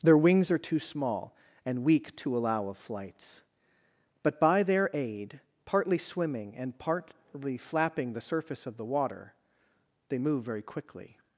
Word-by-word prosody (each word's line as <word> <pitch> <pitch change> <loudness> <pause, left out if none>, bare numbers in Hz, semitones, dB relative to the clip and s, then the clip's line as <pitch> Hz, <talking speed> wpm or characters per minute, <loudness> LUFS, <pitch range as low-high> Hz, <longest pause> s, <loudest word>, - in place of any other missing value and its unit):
Their 160 -1 +11
wings 180 +3 +7
are 170 - +6
too 160 0 -1
small 145 -6 -4 0.3
and 125 -1 -2
weak 155 +1 +4
to 130 - -3
allow 110 -3 0
of 100 0 -9
flights, 100 -4 -11 0.8
but 150 0 +1
by 170 +5 +7
their 195 0 +4
aid, 115 -3 -5 0.3
partly 190 -2 +3
swimming 135 - -4
and 125 0 -7
partly 160 -5 -5
flapping 160 -3 -1
the 115 - -7
surface 150 +3 -5
of 125 -4 -9
the 110 - -8
water, 135 +2 -2 0.7
they 135 - -2
move 140 -1 0
very 110 -3 -6
quickly. - - -13
140 Hz, 155 wpm, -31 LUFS, 120-160 Hz, 0.8 s, Their